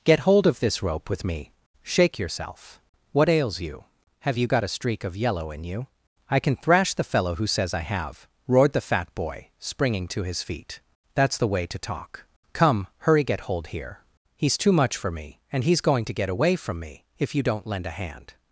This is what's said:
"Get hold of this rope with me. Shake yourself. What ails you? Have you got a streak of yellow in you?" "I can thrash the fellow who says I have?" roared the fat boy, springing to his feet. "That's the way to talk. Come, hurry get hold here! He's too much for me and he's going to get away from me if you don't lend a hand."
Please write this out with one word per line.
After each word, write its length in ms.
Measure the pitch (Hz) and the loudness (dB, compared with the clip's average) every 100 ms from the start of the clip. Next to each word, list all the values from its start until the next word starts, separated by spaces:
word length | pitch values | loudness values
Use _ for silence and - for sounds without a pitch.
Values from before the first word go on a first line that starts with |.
"Get 180 | - 156 | 6 4
hold 260 | 190 202 185 | 6 6 4
of 120 | 131 | 2
this 220 | 113 - | -2 0
rope 300 | 92 78 - | -2 -4 -4
with 120 | 98 | -4
me. 280 | 92 80 - _ _ _ | -4 -6 -10 _ _ _
Shake 340 | - - 175 - | -2 2 2 2
yourself. 640 | 85 - - - - - _ _ _ | -8 -8 -10 -12 -20 -20 _ _ _
What 180 | 139 156 | 2 4
ails 320 | 160 127 90 | 4 0 -4
you? 240 | 85 69 - _ _ _ | -8 -10 -18 _ _ _
Have 140 | 143 | -4
you 120 | 120 120 | 0 2
got 160 | 127 | 2
a 120 | 101 | 0
streak 280 | - 127 107 | -4 -4 -4
of 120 | 98 | -6
yellow 360 | 90 120 92 80 | -2 -2 -2 -6
in 120 | 76 | -8
you?" 220 | 85 98 131 _ _ _ _ | -8 -8 -10 _ _ _ _
"I 120 | 135 | 0
can 160 | - | 0
thrash 400 | 123 - 180 190 | 0 4 4 4
the 80 | - | -2
fellow 320 | - 113 90 | 0 0 0
who 100 | 85 | -2
says 260 | 107 - 92 | -2 0 -2
I 100 | 90 | -4
have?" 460 | 78 98 76 - - _ - | -4 -6 -6 -12 -20 _ 2
roared 260 | 123 139 | 6 6
the 140 | 127 - | 2 0
fat 260 | 101 87 | -2 -2
boy, 360 | - 80 62 - _ | -6 -6 -6 -16 _
springing 480 | - - 135 104 87 | -14 -4 -2 -2 -4
to 160 | - | -6
his 180 | 90 87 | -4 -6
feet. 400 | - - - - _ _ _ | -6 -10 -10 -20 _ _ _
"That's 220 | - 135 - | 0 0 2
the 140 | 113 | 0
way 160 | 95 87 | 0 -2
to 140 | - | -8
talk. 480 | - 80 - - _ _ _ | -8 -10 -10 -18 _ _ _
Come, 320 | - 165 110 95 _ - | 2 4 4 -2 _ 2
hurry 160 | 156 | 4
get 260 | 131 101 - | 2 -4 -4
hold 180 | 90 80 | -6 -6
here! 360 | 85 64 - _ _ _ _ | -10 -10 -16 _ _ _ _
He's 200 | 147 - | -2 2
too 160 | 202 | 4
much 240 | 175 131 - | 4 2 0
for 140 | 98 | -6
me 300 | 82 73 - _ | -6 -12 -20 _
and 120 | 139 | -2
he's 260 | 123 170 - | 2 2 4
going 140 | 131 110 | 2 0
to 80 | |
get 160 | 110 95 | -4 -2
away 260 | 95 160 185 | 0 0 0
from 220 | - 85 | -4 -6
me 280 | 80 - _ _ | -8 -14 _ _
if 160 | 143 | -2
you 80 | 147 | 0
don't 240 | 127 107 110 | 0 -2 -4
lend 220 | 98 85 | -6 -6
a 100 | 82 | -6
hand." 380 | 87 67 - _ _ | -8 -10 -18 _ _